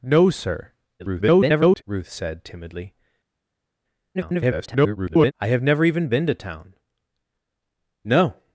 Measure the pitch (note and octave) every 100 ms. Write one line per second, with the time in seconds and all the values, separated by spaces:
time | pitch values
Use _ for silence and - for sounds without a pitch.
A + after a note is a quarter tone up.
0 | B2+ D3+ F#3 - G2 D#2+ - _ _ _
1 | G2 F2+ G#2+ F3+ C3+ D3+ E3 F#3+ - G2
2 | F2+ - E2+ D#2+ - F2 E2+ F2 F#2+ _
3 | _ _ _ _ _ _ _ _ _ _
4 | _ F#3 - F3 B2+ - - B2+ D3 G#3
5 | F#2 E3+ C#3+ - G#2 B2 C3+ D3+ E3 D#3+
6 | D#3+ B2 E3 B2 G2 D#2+ F#2 _ _ _
7 | _ _ _ _ _ _ _ _ _ _
8 | G#2 C3+ E3 - _